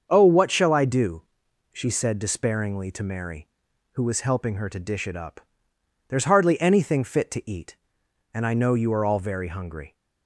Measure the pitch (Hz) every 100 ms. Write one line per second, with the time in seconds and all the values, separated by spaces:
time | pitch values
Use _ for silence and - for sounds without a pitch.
0 | _ 190 190 170 190 - 175 151 135 127
1 | 104 82 _ _ _ _ _ - 127 -
2 | 120 104 104 - 120 110 104 98 95 -
3 | 101 92 87 80 - _ _ _ _ -
4 | 120 113 131 127 120 101 101 98 87 104
5 | 101 87 82 - _ _ _ _ _ _
6 | _ 135 135 196 175 165 175 202 151 143
7 | 123 151 - - - 92 - _ _ _
8 | _ _ _ 110 117 117 123 123 113 107
9 | 104 104 101 95 90 90 87 80 73 _
10 | _ _